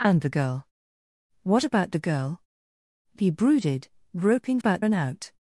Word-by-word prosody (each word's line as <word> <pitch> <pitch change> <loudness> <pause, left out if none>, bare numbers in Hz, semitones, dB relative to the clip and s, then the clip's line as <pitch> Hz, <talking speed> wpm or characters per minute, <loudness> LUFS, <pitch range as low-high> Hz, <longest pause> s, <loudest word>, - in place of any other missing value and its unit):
And 190 -6 +5
the 145 - -1
girl. 135 -1 -2 0.8
What 225 +9 +3
about 215 -10 0
the 170 - -1
girl? 150 0 -3 0.8
He 195 -3 +2
brooded, 170 - +1 0.3
groping 245 +7 +1
about 215 -5 +1
an 215 0 +3
out. 140 -10 -3
180 Hz, 140 wpm, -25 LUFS, 145-220 Hz, 0.8 s, And